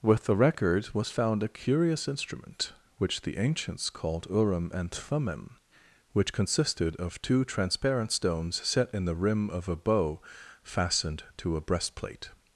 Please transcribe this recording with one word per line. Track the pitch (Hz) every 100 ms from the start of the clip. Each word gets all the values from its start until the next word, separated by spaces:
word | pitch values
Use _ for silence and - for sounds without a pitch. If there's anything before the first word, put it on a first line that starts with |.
With | 113 107
the | -
record | 101 139 - 95 90 110
was | 104 107
found | - 113 110
a | 107
curious | - - 143 170 156 -
instrument | 139 - - - - - - _ _
which | 95 -
the | - -
ancients | 120 156 - 85 -
called | - 82 82 -
"Urim | 101 107 90 85
and | 90 87
Thummim," | - - 151 123 67 - - _ _ _ _ _
which | 104 98
consisted | - 98 - 151 - 82
of | 80 87 -
two | - 127
transparent | 127 - 92 - 139 131 110
stones | - 92 82 85 -
set | - - 123
in | 101
the | 87
rim | 82 101 107 104
of | 90 92
a |
bow | 82 - 107 78 78 - - - -
fastened | - - 90 - 80 78 - -
to | 90
a | 80
breastplate. | - 87 - - - - - - _